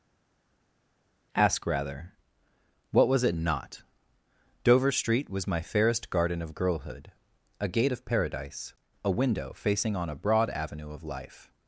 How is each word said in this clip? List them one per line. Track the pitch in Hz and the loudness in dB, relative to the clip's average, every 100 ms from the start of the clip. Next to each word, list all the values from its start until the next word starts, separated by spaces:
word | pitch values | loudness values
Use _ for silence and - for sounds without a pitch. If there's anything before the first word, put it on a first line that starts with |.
| _ _ _ _ _ _ _ _ _ _ _ _ _ | _ _ _ _ _ _ _ _ _ _ _ _ _
Ask | - 104 - - | 2 2 2 -2
rather, | 73 71 69 87 _ _ _ _ _ _ _ _ | -2 -4 -8 -12 _ _ _ _ _ _ _ _
What | 110 123 | 4 4
was | 131 | 4
it | 120 | 2
not? | 85 82 71 - - _ _ _ _ _ _ _ _ | 0 0 -2 -4 -20 _ _ _ _ _ _ _ _
Dover | 120 127 135 | 4 6 4
Street | - - 117 - | -2 0 0 0
was | 95 98 | -4 -2
my | 85 | -2
fairest | - 104 113 117 - | 0 2 2 0 -2
garden | 87 85 85 | 0 0 -2
of | 80 | -6
girlhood, | 78 92 80 76 60 - _ _ _ _ _ | -2 0 0 -4 -12 -16 _ _ _ _ _
a | 98 | -2
gate | 113 131 | 0 0
of | 123 | -2
paradise, | - 104 80 71 69 - - _ _ _ | -2 0 0 -4 -10 -12 -14 _ _ _
a | 101 | 0
window | 92 131 101 67 | 2 2 0 -4
facing | - 107 101 113 | -4 -2 0 0
on | 98 85 | -2 -4
a | |
broad | 76 104 110 113 | -4 2 2 2
avenue | - 78 78 76 | -2 -6 -8 -10
of | 76 | -8
life. | 80 67 65 - - _ | -8 -8 -10 -18 -20 _